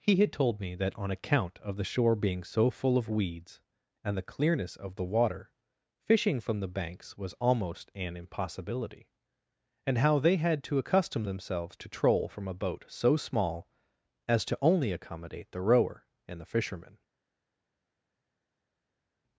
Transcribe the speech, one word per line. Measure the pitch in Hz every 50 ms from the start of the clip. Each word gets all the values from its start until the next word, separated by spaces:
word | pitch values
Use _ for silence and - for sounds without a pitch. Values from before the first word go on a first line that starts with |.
| _
He | 208 196
had | 175 208 156 -
told | - 139 123 107 101
me | 101 90 90
that | 87 95 95 -
on | - 101 98
account | 95 - - - 147 131 95 85 _ -
of | - 104 98
the | 101 101
shore | - - 127 117 117 113
being | 107 107 98 90 90 87
so | - - 110 110 123
full | - - - 131 127
of | 127 117
weeds | 110 107 107 101 90 85 82 80 - - _ _ _ _ _ _ _ _ _
and | - 107 101
the | 98 -
clearness | - - - 147 160 170 131 90 87 -
of | - - 95 95
the | - 90
water, | 90 101 113 120 107 90 90 92 _ _ _ _ _ _ _ _ _ _ _ _
fishing | - 226 214 - 202 147 120
from | - - 107 104
the | 98 92
banks | 90 98 87 80 90 - - - -
was | - 98 92 - _
almost | 120 123 127 117 101 87 85 - - _ _
an | 101 92 87 87
impossibility, | 87 85 - - - 95 92 - - 87 98 113 127 120 - - 80 - _ _ _ _ _ _ _ _ _ _ _ _ _ _ _ _
and | 139 131
how | 117 131 151 151 139
they | 127 165 190
had | 170 156 170 160 139 -
to | - 147
accustom | 139 - - - 190 175 - - 120 107
themselves | 98 95 95 - - 95 87 85 90 -
to | _ - -
troll | - - - 127 110 90 - -
from | - - 101
a | 95
boat | 92 92 101 92 82 - -
so | - - - - 123 147
small | 151 - - - 113 95 85 82 85 - _ _ _ _ _ _ _ _ _ _ _ _
as | - 117 110 -
to | - - -
only | 131 156 190 180 143 107
accommodate | 90 82 - - 87 82 85 - - 85 85 _
the | - 92
rower | 92 104 123 123 104 - - - _ _ _ _ _
and | - 90 82
the | 82 -
fisherman. | - 113 - - 95 82 - 78 76 _ _ _ _ _ _ _ _ _ _ _ _ _ _ _ _ _ _ _ _ _ _ _ _ _ _ _ _ _ _ _ _ _ _ _ _ _ _ _ _ _ _ _ _ _ _ _ _